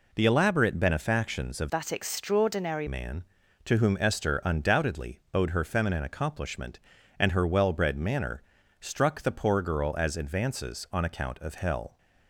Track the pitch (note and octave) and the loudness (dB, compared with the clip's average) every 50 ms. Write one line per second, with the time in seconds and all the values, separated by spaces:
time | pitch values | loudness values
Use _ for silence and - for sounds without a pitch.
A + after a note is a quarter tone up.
0 | _ _ _ - A2 A2 A#2 C#3+ F3+ G#3 F#3 D#3+ A#2+ G2 - E2+ G2 F2+ E2 D2+ | _ _ _ 2 4 6 6 6 4 4 4 4 2 2 2 2 2 2 2 2
1 | - - A2 A2+ A2 - - - C2 B1 C2+ - D#2+ C#2+ - E3 D#3+ - D#3+ - | 2 2 2 2 2 -2 -4 -4 -4 -6 -4 -6 -4 -4 -4 -4 -4 -6 -8 -6
2 | - - - - - - G3+ G#3 A3 A3 G#3+ G3+ F3+ E3 D#3 D3+ D3+ C#3+ C2 B1+ | -6 -8 -8 -8 -2 0 2 2 2 2 0 -2 -4 -2 -4 -4 -4 -4 -6 -6
3 | B1 A#1+ C2+ F2 - _ _ _ _ _ _ _ _ - A#2+ G#2+ A#2 G#2 G2 - | -6 -6 -8 -8 -10 _ _ _ _ _ _ _ _ 2 4 4 6 4 4 4
4 | - G#2+ - - - D#2+ C#2+ - - F2 E2+ D#2 C#2+ F#2 G#2+ D3+ D#3+ B2 D#2 D2 | 2 0 0 0 -2 0 0 0 2 0 0 2 4 4 4 4 2 -2 -4 -4
5 | A#1+ A#1+ B1+ _ _ _ - G2 F#2 E2+ E2+ F2 D#2 - - A#2 A2 G#2 F2+ D#2+ | -8 -10 -10 _ _ _ 0 2 2 2 0 -2 -2 0 0 0 2 2 0 0
6 | C#2 C2+ - - C#3 D#3 - - D2 - - - C2 A#1+ - - _ - - - | -2 -6 -4 -4 -6 -6 -4 -6 -8 -8 -6 -8 -10 -10 -12 -16 _ -20 -20 -20
7 | _ _ _ - G2 G2 F2 F#2+ F2+ E2 F2 G2 G2 F#2+ E2 E2 E2+ D2 C2+ C#2 | _ _ _ 0 0 2 4 2 2 4 4 4 4 2 2 2 0 0 0 0
8 | D#2+ G2+ C3+ C#3+ E2 A#1+ A#1+ C2 _ _ _ _ _ _ _ _ - - - - | -2 -2 -2 -2 -4 -4 -6 -10 _ _ _ _ _ _ _ _ -14 -12 -2 0
9 | C3+ D#3 D3+ - - B2+ - - - G#2+ G2+ G2+ F2+ E2 D#2+ D2 D2 D2 - - | 0 0 0 -2 -4 -4 -4 0 0 2 2 2 2 0 0 0 0 -2 0 0
10 | E2 D#2 D2 E2+ D2+ C#2+ E2 F#2+ A2+ C3+ C3 - C#2 B1 A#1+ - - _ - F2+ | -2 -2 -2 -4 -6 -4 -2 -2 -2 -2 -4 -6 -8 -8 -10 -10 -12 _ -2 -2
11 | E2+ E2 - - C#2 B1+ B1+ - - D#2+ - - F#2+ F2+ D2 A#1 A1+ - _ _ | -2 -2 -2 -4 -6 -6 -6 -6 -8 -10 -8 -4 -2 -2 -2 -2 -4 -10 _ _
12 | _ _ _ _ _ | _ _ _ _ _